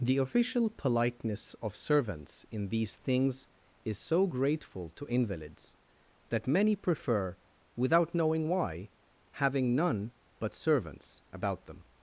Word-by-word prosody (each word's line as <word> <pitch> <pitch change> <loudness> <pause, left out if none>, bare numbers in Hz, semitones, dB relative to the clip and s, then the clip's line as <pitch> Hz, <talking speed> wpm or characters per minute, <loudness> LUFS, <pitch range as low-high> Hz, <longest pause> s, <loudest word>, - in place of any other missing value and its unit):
The 130 +2 +3
official 235 - +2
politeness 120 - 0
of 110 -2 -4
servants 105 - 0
in 105 -3 -4
these 110 -1 -1
things 130 0 +1 0.4
is 105 -3 -2
so 185 - +3
grateful 135 - -2
to 145 - -11
invalids, 100 -11 -3 0.5
that 115 -1 -1
many 205 +10 +4
prefer, 115 - 0 0.4
without 165 +7 +4
knowing 160 -1 +2
why, 100 - -1 0.4
having 135 -3 +2
none 120 - +1 0.3
but 110 - -2
servants 130 - -1
about - - -3
them. - - -16
125 Hz, 125 wpm, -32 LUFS, 110-160 Hz, 0.5 s, many